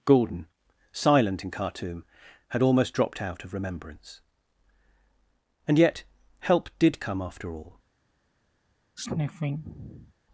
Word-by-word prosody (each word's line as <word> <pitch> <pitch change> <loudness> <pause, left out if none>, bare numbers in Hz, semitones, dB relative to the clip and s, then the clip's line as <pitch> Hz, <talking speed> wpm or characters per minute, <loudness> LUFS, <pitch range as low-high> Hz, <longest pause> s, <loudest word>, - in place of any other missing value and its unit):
Gordon, 115 - +4 0.4
silent 115 -12 +3
in 95 - -8
Khartoum, 85 -1 -7 0.5
had 120 - -2
almost 130 -2 +4
dropped - - -1
out - - -7
of 95 - -13
remembrance. 95 -4 -9 1.5
And 150 +1 +4
yet, 170 -1 +5 0.4
help 175 -3 +2
did 160 -2 +5
come 95 -2 -5
after 90 -1 -9
all. 80 +2 -13
100 Hz, 100 wpm, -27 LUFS, 90-140 Hz, 1.5 s, yet